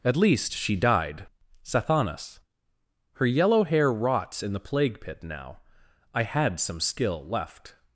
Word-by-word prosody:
At 125 +4 +2
least 180 - +4
she 105 - -1
died, 80 -9 +1 0.4
Sathanas, - - -1 0.7
her 130 - 0
yellow 185 - +4
hair 155 -6 +3
rots 125 +3 -2
in 100 -1 -5
the 100 - -4
plague 140 -4 -1
pit - - -13
now; 70 -5 -12 0.5
I 115 - +1
had 115 - -1
some 85 - -2
skill 85 - -1
left. - - -8
120 Hz, 145 wpm, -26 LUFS, 90-145 Hz, 0.7 s, least